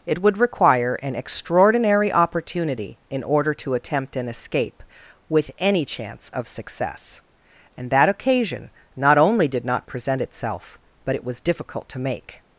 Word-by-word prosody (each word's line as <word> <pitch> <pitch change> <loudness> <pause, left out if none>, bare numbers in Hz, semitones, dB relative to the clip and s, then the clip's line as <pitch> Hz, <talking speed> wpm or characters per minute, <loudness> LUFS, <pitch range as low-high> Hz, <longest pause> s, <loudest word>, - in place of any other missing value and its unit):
It 170 - -2
would 205 0 +4
require 170 - +3
an 135 -2 -7
extraordinary 205 - +3
opportunity 170 - -1
in 135 -1 -6
order 150 +2 +1
to 135 -2 -5
attempt 135 +2 -3
an 125 -2 -4
escape 115 -1 -2 0.5
with 155 -1 +1
any 190 -5 +2
chance - - -4
of - - -7
success; - - 0 0.6
and 125 0 -9
that 135 +8 +6
occasion 240 +2 -1 0.2
not 140 +3 +5
only 170 +3 +5
did 125 -3 -5
not 125 0 -2
present 130 +1 -2
itself, - - -5 0.3
but - - -1
it - - -5
was 125 0 -5
difficult 175 0 -3
to 130 - -6
make. 130 -1 -7
150 Hz, 155 wpm, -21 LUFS, 130-185 Hz, 0.6 s, that